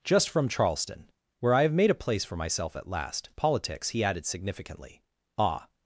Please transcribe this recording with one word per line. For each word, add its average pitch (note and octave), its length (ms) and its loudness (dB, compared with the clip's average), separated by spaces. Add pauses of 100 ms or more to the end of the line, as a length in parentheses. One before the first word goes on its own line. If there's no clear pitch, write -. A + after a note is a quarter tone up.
"Just F#3+ 260 4
from C#3 200 2
Charleston, - 640 -2 (300)
where A#2+ 120 4
I C3 80 6
have D#3 120 4
made G3 180 4
a - 100 0
place A2 240 -2
for - 100 -10
myself E2 400 -4
at - 140 -10
last. E2+ 460 -6
Politics," C3+ 540 -2
he A2+ 140 0
added F#2 220 0
significantly. - 800 -8 (340)
"Ah!" F2+ 300 0 (180)